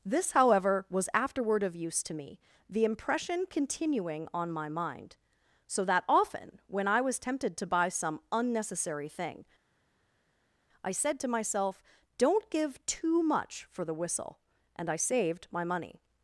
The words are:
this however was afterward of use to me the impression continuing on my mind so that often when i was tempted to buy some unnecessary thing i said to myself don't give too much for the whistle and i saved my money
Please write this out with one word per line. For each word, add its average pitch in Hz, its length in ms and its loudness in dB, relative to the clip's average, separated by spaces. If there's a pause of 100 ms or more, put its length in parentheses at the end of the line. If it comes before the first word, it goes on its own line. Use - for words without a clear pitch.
this 269 280 0
however 196 580 6
was 185 240 0
afterward 220 480 2
of 185 140 -2
use 165 280 -2
to - 100 -8
me - 260 -10 (300)
the 220 160 2
impression 311 640 -2
continuing 240 840 -2
on 170 180 -2
my 156 160 -4
mind 151 500 -6 (500)
so - 180 -2
that 180 220 4
often - 600 2
when 196 200 0
i 214 140 4
was 254 180 0
tempted 247 380 -4
to 190 100 -6
buy 175 220 4
some 156 320 -4 (100)
unnecessary 214 800 -2
thing - 360 -8 (1400)
i 190 100 -4
said 285 280 0
to 262 80 -2
myself 214 540 0 (340)
don't 349 340 4
give 311 360 -2
too 330 360 0
much - 480 -2
for 175 140 -6
the 160 100 -4
whistle - 440 -6 (360)
and 170 140 -6
i 156 80 -2
saved 175 540 0
my 175 140 -4
money 170 360 -4 (240)